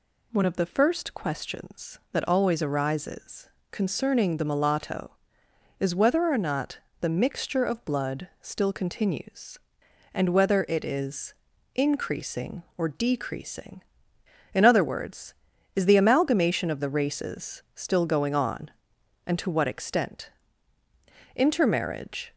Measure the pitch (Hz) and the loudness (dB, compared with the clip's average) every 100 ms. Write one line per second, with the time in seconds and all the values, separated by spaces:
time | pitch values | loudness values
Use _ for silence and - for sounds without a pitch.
0 | _ _ _ 214 185 175 170 - 302 - | _ _ _ 0 0 0 -2 2 2 2
1 | - - - 151 - - - - - - | -8 -6 -6 -6 -8 -10 -12 -16 -18 -18
2 | _ 175 - 185 196 160 147 143 147 156 | _ -2 2 2 4 2 0 0 0 -2
3 | - - - - - _ _ - 190 - | -4 -12 -14 -20 -20 _ _ -4 -2 0
4 | 269 254 190 160 151 147 147 151 - - | 0 2 2 0 0 2 2 0 -2 -8
5 | - _ _ _ _ _ _ _ 190 175 | -10 _ _ _ _ _ _ _ -2 4
6 | 220 320 339 262 165 143 - - _ _ | 4 4 2 0 0 -2 -4 -12 _ _
7 | 165 165 262 - - 262 247 233 - 143 | -2 2 0 -2 -4 -2 0 -4 -4 -2
8 | 135 135 180 _ - - 196 190 180 - | -2 -6 -10 _ -14 -2 -2 0 -4 0
9 | 208 156 - - - - _ _ _ _ | -2 -2 -6 -18 -18 -20 _ _ _ _
10 | _ - 185 180 190 202 - 165 - 139 | _ -2 2 4 4 2 0 -2 -2 -4
11 | 135 - - _ _ _ _ - 285 285 | -6 -8 -14 _ _ _ _ 0 0 0
12 | - 143 - - 127 - - - 165 - | -2 -6 -6 -8 -8 -10 -14 -4 -4 -2
13 | 240 247 - - - - - 190 _ _ | -2 -2 -4 -10 -10 -14 -14 -18 _ _
14 | _ _ _ - _ 196 214 226 160 - | _ _ _ -20 _ 6 8 8 2 -2
15 | - - - _ _ _ _ - 180 196 | -6 -12 -20 _ _ _ _ 0 6 6
16 | 202 277 320 214 170 185 170 143 143 147 | 8 4 4 4 2 0 -4 -2 -2 0
17 | 143 - - 127 - - _ - - 185 | -2 -4 -8 -8 -12 -16 _ -16 0 2
18 | 170 151 143 143 123 - 151 _ _ _ | 4 2 2 0 0 -4 -12 _ _ _
19 | _ _ - 175 - 160 143 - - 175 | _ _ -4 -2 0 0 0 -4 -4 -4
20 | 139 - - _ _ _ _ _ _ _ | -4 -10 -20 _ _ _ _ _ _ _
21 | _ - - - 277 302 269 135 78 55 | _ -20 -16 0 2 4 2 2 -2 -6
22 | - - - | -10 -12 -12